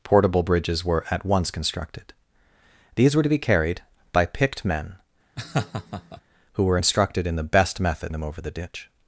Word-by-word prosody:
Portable 100 Hz, -3 st, +4 dB
bridges 85 Hz, -1 st, 0 dB
were 85 Hz, -2 st, -1 dB
at -, -, -3 dB
once 95 Hz, -4 st, +1 dB
constructed. 80 Hz, -2 st, -6 dB, 0.8 s
These 140 Hz, +5 st, +5 dB
were 155 Hz, -, +5 dB
to 150 Hz, -, +1 dB
be 150 Hz, -, +3 dB
carried 90 Hz, -, +1 dB, 0.3 s
by 90 Hz, 0 st, +4 dB
picked 135 Hz, +9 st, -2 dB
men, 90 Hz, 0 st, -3 dB, 1.6 s
who 100 Hz, -, +1 dB
were 90 Hz, -1 st, +3 dB
instructed 95 Hz, 0 st, +2 dB
in 85 Hz, -, -3 dB
the 80 Hz, -, -3 dB
best 95 Hz, +4 st, +3 dB
method 85 Hz, -1 st, -3 dB
them 80 Hz, 0 st, -7 dB
over 75 Hz, 0 st, -9 dB
the -, -, -8 dB
ditch. 85 Hz, +1 st, -11 dB
90 Hz, 165 wpm, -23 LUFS, 85-100 Hz, 1.6 s, These